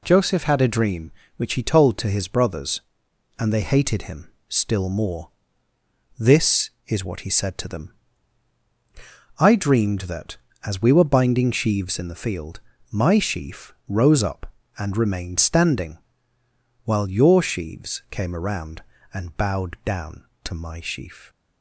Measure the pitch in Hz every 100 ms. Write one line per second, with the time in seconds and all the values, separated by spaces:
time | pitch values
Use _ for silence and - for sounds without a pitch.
0 | - 185 - 175 - 143 127 113 110 87
1 | 78 - _ - 117 - - 160 139 110
2 | 110 101 92 123 120 80 67 - _ _
3 | _ _ _ - 110 107 95 135 139 101
4 | - 78 - _ _ - - 107 92 98
5 | 107 82 80 _ _ _ _ _ _ _
6 | _ - 113 151 - - - _ - 107
7 | 95 92 92 - 98 - - 82 73 _
8 | _ _ _ _ _ _ _ _ _ -
9 | - - _ - 180 226 143 131 104 101
10 | 92 82 - - _ _ - 95 113 151
11 | 156 131 127 123 123 - 110 101 92 -
12 | 87 82 117 92 78 - - _ _ 104
13 | 127 208 - - 69 - - _ - 101
14 | 139 147 95 - - _ _ - 101 98
15 | 110 92 87 90 - 170 170 117 82 80
16 | _ _ _ _ _ _ _ _ - 107
17 | 101 95 151 185 - - 80 87 - -
18 | _ - 92 85 92 98 78 80 - _
19 | _ 95 87 - 104 98 90 - - 95
20 | 78 - _ _ - 82 82 82 - -
21 | - - - _ _ _